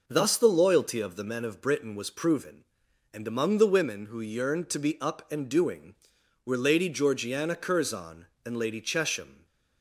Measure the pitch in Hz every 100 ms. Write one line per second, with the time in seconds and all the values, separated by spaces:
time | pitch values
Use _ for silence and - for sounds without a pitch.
0 | _ 135 214 - 233 165 190 170 - 117
1 | 101 90 104 117 117 95 131 147 113 101
2 | 98 - 170 143 - 71 _ _ _ _
3 | _ 107 110 117 160 208 214 190 147 101
4 | 104 117 107 113 131 160 170 147 147 160
5 | 147 - - 151 131 147 156 82 78 -
6 | _ _ _ _ - 127 135 165 185 123
7 | 143 120 117 135 160 170 - 180 135 104
8 | 82 82 85 _ 117 117 113 110 - 165
9 | 151 - 71 69 _ _ _ _